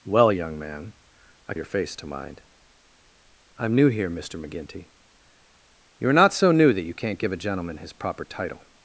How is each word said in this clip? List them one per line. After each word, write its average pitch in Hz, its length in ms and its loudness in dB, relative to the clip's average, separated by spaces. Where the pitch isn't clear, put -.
"Well, 110 280 6
young 82 260 -4
man, 76 360 -10
I - 60 -8
your 80 100 -6
face 87 340 -4
to - 80 -16
mind." 71 360 -12
"I'm 113 160 -2
new 139 140 6
here, 104 220 0
Mister 85 280 -10
McGinty." 78 500 -12
"You 120 120 0
are 147 100 6
not 190 140 6
so 185 180 4
new 156 220 6
that 90 100 -2
you 85 100 -8
can't 107 260 -6
give 98 120 -2
a 92 60 -6
gentleman 90 400 -6
his 76 160 -16
proper - 320 -8
title." - 400 -10